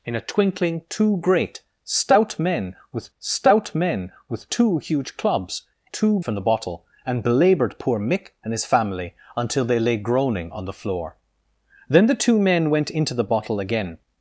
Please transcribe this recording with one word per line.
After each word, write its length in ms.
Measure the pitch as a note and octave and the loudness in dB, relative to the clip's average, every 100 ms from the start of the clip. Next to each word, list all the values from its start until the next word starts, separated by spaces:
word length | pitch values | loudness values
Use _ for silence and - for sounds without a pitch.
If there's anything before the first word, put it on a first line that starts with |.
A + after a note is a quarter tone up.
In 120 | - | -6
a 60 | A#2 | -8
twinkling 600 | - - G3 F#3 F3 E3 _ | -2 0 0 0 -2 -2 _
two 280 | - G#3+ G3 | 0 0 2
great, 440 | F3 F3+ G#2 - _ _ | 2 2 0 -8 _ _
stout 560 | - - - A3 A3 - | -6 -6 4 4 4 -2
men 360 | E3+ D#3 F#2+ - _ | -2 -2 -6 -10 _
with 220 | B2 - _ | -10 -10 _
stout 560 | - - - G#3+ - | -8 0 4 4 2
men 360 | D#3+ F3+ A#2 F2+ - _ | -2 -2 -2 -6 -14 _
with 220 | A#2 - | -8 -6
two 300 | - A#3 D#3+ | 0 2 2
huge 380 | - D3+ B2+ - | 0 -4 -4 -4
clubs, 500 | A3 C3+ F#2 - _ _ _ | -2 -2 -4 -12 _ _ _
two 280 | - G#3+ G#3 | -2 2 2
from 160 | - | 0
the 80 | C#3+ | -2
bottle, 420 | A3+ G3 - E2+ _ _ - | 0 0 -2 -10 _ _ -4
and 160 | B2 | -2
belaboured 560 | A2+ B2 F#3 F3 A2+ - | 2 4 4 4 0 -2
poor 200 | - A2+ | -2 0
Mick 340 | G#2+ F#3 - _ | 0 -2 -4 _
and 100 | A2 | -6
his 140 | A2+ - | -6 0
family 480 | B2 G#2+ F#2 F2 _ - | 0 0 -4 -8 _ -10
until 300 | - A#2+ C#3 | -6 -2 -2
they 140 | A#2+ A#2+ | 0 2
lay 180 | A2+ A#2 | 2 0
groaning 540 | G#2 B2+ C#3 G2+ E2 | 0 0 0 -2 -6
on 160 | - F#2+ | -8 -10
the 100 | - | -8
floor. 400 | G#2+ F#2 D#2 _ _ _ _ _ _ _ _ | -6 -6 -8 _ _ _ _ _ _ _ _
Then 160 | D3+ | 4
the 100 | A3 | 4
two 240 | C#4 - A3 | 2 2 4
men 300 | F#3+ F3 D#3+ | 4 2 2
went 220 | D3+ D3 | 0 0
into 240 | D#3+ D#3 | -2 -2
the 100 | A#2+ | -2
bottle 340 | G2+ A2 - G#2 | 0 -2 -2 -4
again. 380 | G2 A2+ F#2 E2 _ _ | -2 -4 -4 -10 _ _